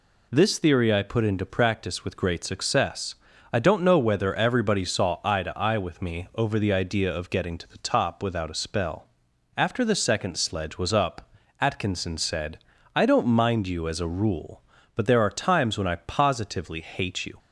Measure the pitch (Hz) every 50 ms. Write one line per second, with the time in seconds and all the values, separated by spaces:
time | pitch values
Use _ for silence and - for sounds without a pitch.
0 | _ _ _ _ _ _ 117 131 185 214 - - - 156 139 127 120 110 107 101
1 | 101 - - 123 110 104 98 92 95 - - - 120 113 110 - - 90 - -
2 | - 98 - - - 92 87 80 - - 95 - - - - 143 113 85 - -
3 | - - - _ _ _ - - - - - 120 117 170 214 185 175 180 185 156
4 | 117 110 104 90 98 95 - 87 110 120 123 123 110 104 104 98 92 - - -
5 | 104 90 85 - - 101 104 95 87 90 - - 98 110 113 110 92 87 82 -
6 | 95 87 82 85 90 - - - 113 107 110 110 104 104 98 95 95 92 - 101
7 | 95 92 76 87 90 - - 95 85 87 85 82 - - - - - - - 117
8 | 98 85 - _ 101 98 87 87 80 76 76 - - - - 110 92 80 78 82
9 | - _ _ _ _ _ _ _ _ _ _ - 147 175 - - 247 220 202 -
10 | - - 110 101 - 95 - - - - - 80 78 78 - - 92 87 107 107
11 | 92 82 - - - _ - _ _ _ _ _ 135 139 139 - - 104 92 -
12 | - 87 82 80 - - - 80 76 78 78 - _ _ _ _ _ _ _ 151
13 | 202 233 285 254 - 120 117 117 117 117 117 113 98 92 90 85 80 82 80 82
14 | 87 82 85 92 107 110 92 76 - - - - _ _ _ - _ _ _ -
15 | 104 113 123 120 107 98 - - - - 185 165 131 113 101 110 98 90 87 -
16 | _ - - - 143 143 135 120 104 - - 95 82 - 82 82 - - - -
17 | 95 90 - - - - - - _ _